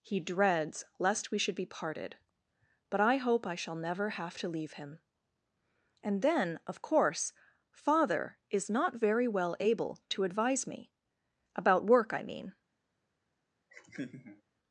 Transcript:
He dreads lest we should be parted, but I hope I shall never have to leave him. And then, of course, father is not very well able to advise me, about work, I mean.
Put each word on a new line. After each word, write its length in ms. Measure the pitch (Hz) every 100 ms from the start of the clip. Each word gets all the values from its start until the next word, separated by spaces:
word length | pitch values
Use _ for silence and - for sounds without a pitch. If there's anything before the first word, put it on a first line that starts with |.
He 180 | - 190
dreads 640 | 160 180 202 170 156 - - _
lest 320 | 185 208 -
we 60 | 208
should 180 | -
be 100 | 190
parted, 520 | 185 - 160 151 - - _ _ _ _ _ _ _
but 100 | 196
I 180 | 214 269
hope 280 | 247 233
I 100 | 202
shall 200 | 175 -
never 360 | 165 165 180 208
have 260 | 208 175 -
to 100 | 185
leave 240 | 160 156
him. 260 | - 147 160 _ _ _ _ _ _ _ _ _ _
And 200 | 214 202
then, 380 | 262 330 180 -
of 160 | - 165
course, 520 | - 311 165 160 - _ _ _ _
father 640 | - - 320 262 165 - - _
is 200 | 202 -
not 260 | 220 359
very 320 | 233 214 220 247
well 280 | 202 175 170
able 400 | 202 208 147 - _
to 140 | -
advise 420 | 190 196 240 269
me, 260 | - - - _ _ _ _ _ _
about 300 | - 196 185
work, 280 | 196 247 220
I 100 | 143
mean. 320 | - - 190 - _ _ _ _ _ _ _ _ _ _ _ - - - 123 139 - - _ _ _